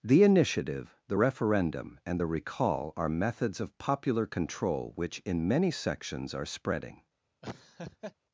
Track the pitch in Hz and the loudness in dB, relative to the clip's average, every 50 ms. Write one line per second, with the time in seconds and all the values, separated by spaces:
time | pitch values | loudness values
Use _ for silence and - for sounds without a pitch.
0 | - 107 131 175 208 202 196 180 139 - - - - 76 71 67 62 - _ _ | 4 6 6 8 8 8 8 6 6 4 0 -4 -4 -4 -6 -6 -8 -10 _ _
1 | _ - 101 90 113 131 127 - 120 107 107 101 90 80 67 65 53 - - - | _ -2 2 2 2 2 2 0 2 2 4 4 2 2 0 -4 -10 -10 -14 -12
2 | _ - 87 87 87 80 80 80 - - - - 135 104 76 65 73 78 - - | _ -4 -2 -2 0 0 -2 -4 -4 -6 -4 -2 0 0 0 -2 -4 -8 -4 -4
3 | 82 78 80 82 95 117 120 - 127 110 90 - 113 - _ _ - - 139 - | -2 -2 0 0 -2 -2 -2 -2 -4 -4 -2 -6 -8 -8 _ _ -2 -2 -2 0
4 | - 139 117 113 110 - - 95 82 76 - - 117 92 78 67 60 55 - - | 0 -2 0 0 -2 -2 -2 -4 -4 -4 -4 -4 -2 -2 -2 -2 -4 -8 -6 -6
5 | 87 85 - - _ 104 90 85 80 92 120 160 190 180 143 - - 92 73 - | -6 -6 -6 -8 _ -2 -2 0 0 2 2 2 2 0 -2 -2 -4 -4 -4 -4
6 | - - 80 67 67 65 - 67 76 - - - _ 104 87 73 64 60 - - | -8 -10 -8 -8 -8 -6 -6 -8 -8 -8 -10 -8 _ -4 -4 -4 -6 -10 -16 -20
7 | _ _ _ _ _ _ _ _ - - - - - - _ - 175 - - _ | _ _ _ _ _ _ _ _ -14 -14 -14 -14 -18 -20 _ -16 -16 -16 -16 _
8 | - 196 _ _ _ _ | -16 -16 _ _ _ _